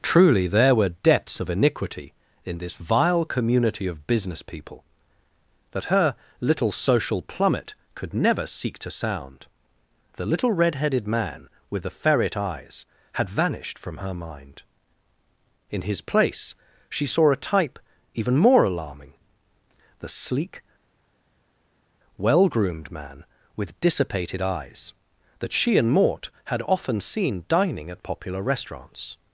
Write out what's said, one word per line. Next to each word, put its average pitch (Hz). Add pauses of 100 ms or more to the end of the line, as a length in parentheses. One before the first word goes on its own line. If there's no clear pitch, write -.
Truly 131
there 120
were 104
depths -
of 85
iniquity 92 (300)
in 87
this 87
vile 160
community 120
of 82
business 95
people - (880)
that 98
her 175 (260)
little 123
social 113
plummet - (180)
could -
never 120
seek -
to -
sound. 78 (720)
The 92
little 139
red 170
headed 135
man 87 (200)
with 95
the 92
ferret 123
eyes 87 (280)
had 110
vanished 113
from 82
her 95
mind. 71 (1080)
In 98
his 92
place - (340)
she -
saw 156
a 135
type - (360)
even 120
more 214
alarming 78 (880)
the -
sleek, - (1500)
well 143
groomed 90
man 71 (320)
with 104
dissipated 95
eyes 87 (460)
that 117
she 240
and 120
Mort 151 (160)
had 123
often 131
seen 113
dining 151
at 90
popular 92
restaurants. - (160)